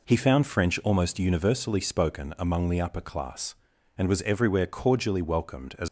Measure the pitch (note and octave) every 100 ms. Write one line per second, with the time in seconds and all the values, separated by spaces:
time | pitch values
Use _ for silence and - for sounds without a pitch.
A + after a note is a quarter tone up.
0 | - A#2+ C3+ C#3 C#3 - F2 - G#2 F#2+
1 | F2 - F#2 F2 G2 - - G2 - -
2 | D#2+ - C#2+ - F2 E2+ F2 F2 F2 -
3 | - D#2+ C2 - - - _ _ _ -
4 | F#2 G2 G#2+ G#2 A#2 F#2+ F2 - B2+ B2+
5 | A2+ F#2+ D#2+ E2 - C2+ C2 - -